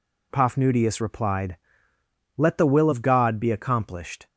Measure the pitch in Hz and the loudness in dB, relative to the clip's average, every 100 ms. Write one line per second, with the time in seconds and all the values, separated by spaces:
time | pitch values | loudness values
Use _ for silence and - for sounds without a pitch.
0 | _ _ _ - 127 - 131 123 113 - | _ _ _ 0 0 2 2 2 0 -2
1 | 110 - 107 95 98 87 _ _ _ _ | -8 -4 -4 -2 -4 -10 _ _ _ _
2 | _ _ _ - 156 - 156 143 156 123 | _ _ _ -2 -2 2 2 4 2 0
3 | 131 127 117 110 117 104 - 120 104 90 | 2 2 2 0 -2 -2 -2 -4 -4 -10
4 | 82 - - | -12 -16 -20